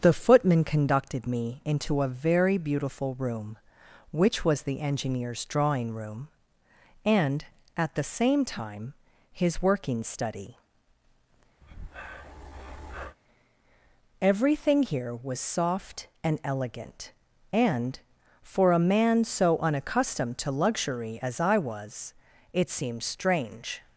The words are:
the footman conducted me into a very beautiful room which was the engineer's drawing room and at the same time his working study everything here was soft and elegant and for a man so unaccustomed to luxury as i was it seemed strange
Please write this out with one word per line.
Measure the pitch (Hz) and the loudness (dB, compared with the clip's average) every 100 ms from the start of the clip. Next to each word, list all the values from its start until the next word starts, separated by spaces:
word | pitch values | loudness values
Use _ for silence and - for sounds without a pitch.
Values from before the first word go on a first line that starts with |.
the | 175 | 6
footman | - - 247 185 165 | 4 6 8 8 4
conducted | 156 151 139 139 - 131 120 | 4 2 4 2 0 -6 -4
me | 120 117 135 | -4 -4 -6
into | 151 147 - 143 | -2 -2 0 0
a | 135 | 0
very | 127 160 175 185 196 | -2 0 4 4 2
beautiful | 151 143 135 - 135 127 | 0 -2 -2 -4 -6 -4
room | 127 113 107 113 _ _ - - - | -4 -4 -8 -12 _ _ -20 -20 -8
which | 151 202 - | 2 2 4
was | 170 143 | 0 0
the | - 135 | -2 -4
engineer's | 151 139 135 127 120 113 | -2 -2 -2 -2 -4 -8
drawing | - 147 147 139 117 | -4 0 0 0 -4
room | 110 107 110 143 _ _ _ _ _ _ - | -6 -8 -10 -14 _ _ _ _ _ _ -4
and | 208 214 143 143 - _ _ - | 2 4 4 0 -6 _ _ -4
at | 160 | -2
the | - | -2
same | 175 - 240 285 | -6 0 2 2
time | 262 - 107 104 120 - _ _ _ | 0 -4 -10 -10 -12 -14 _ _ _
his | - 175 - | -2 0 2
working | 190 196 - 117 | 2 2 0 -4
study | 110 - 117 101 98 - _ _ _ _ _ _ _ _ _ _ - - - - - - - - - - - - - - - - _ _ _ _ _ _ _ _ _ _ | -4 -6 -6 -6 -14 -18 _ _ _ _ _ _ _ _ _ _ -20 -16 -14 -14 -18 -18 -18 -18 -18 -16 -16 -14 -14 -12 -12 -16 _ _ _ _ _ _ _ _ _ _
everything | 190 196 277 302 - 285 | 2 4 2 2 2 2
here | 262 139 123 | 2 -2 -4
was | 120 131 131 | -8 -6 -6
soft | - - 170 190 - - - _ | -4 -2 0 -2 -6 -16 -18 _
and | 165 156 | -4 -2
elegant | 147 135 127 123 - - - _ _ _ _ | -2 -4 -4 -8 -14 -14 -18 _ _ _ _
and | 208 240 127 123 - _ _ _ _ | 2 2 2 -2 -6 _ _ _ _
for | - - 185 | -6 4 6
a | 170 | 6
man | 175 208 226 226 226 | 4 4 4 4 2
so | - 175 160 | 2 4 4
unaccustomed | 160 143 - 240 262 - 120 120 | 2 -2 0 -2 -2 -2 -4 -4
to | 151 | -4
luxury | 135 190 220 - 123 113 113 | 0 0 0 -4 -4 -6 -6
as | 127 120 | -6 -2
i | 170 214 | 2 2
was | 135 107 107 - - - _ _ _ | 0 -8 -12 -14 -16 -18 _ _ _
it | 180 175 | -2 -2
seemed | - 131 117 | -2 -6 -4
strange | - - 185 175 113 107 - - _ | -8 -2 0 0 -2 -10 -12 -14 _